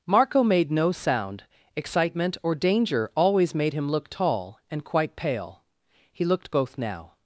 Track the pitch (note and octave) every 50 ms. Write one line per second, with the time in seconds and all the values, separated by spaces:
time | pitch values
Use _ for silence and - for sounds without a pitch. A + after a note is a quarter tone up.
0 | _ - F#3+ A3 C4+ C4 - C#4 B3 A3 F#3+ F3+ E3 C#3+ D#3 D#3 D#3+ F3 F3+ -
1 | - D#3 C3 A2+ G2+ G2 G2+ G2 - _ _ _ _ _ _ D#3 D3 - - F3
2 | E3 E3+ E3+ E3+ E3+ F3+ F3 - - E3 E3 C#3+ F3+ F3+ G3 A3+ A#3+ - D3 A#2
3 | A2 G#2 _ D#3 E3+ F#3+ G3+ F#3+ F3+ E3 - D#3 D3+ D#3 C#3+ D3+ C#3+ C#3+ D3+ D3+
4 | D3 - - - F#3+ E3+ B2 G2+ F#2 G2 A2 _ _ _ D#3+ D3 - - - D#3+
5 | D#3 - _ - - D#3 B2+ G#2 F2+ - F#2+ _ _ _ _ _ _ _ _ _
6 | _ _ _ - F3 E3+ F#3 F#3 - - - C#3+ C3+ C3 - - A#2+ G#2+ F#2+ E2+
7 | E2+ - _ _ _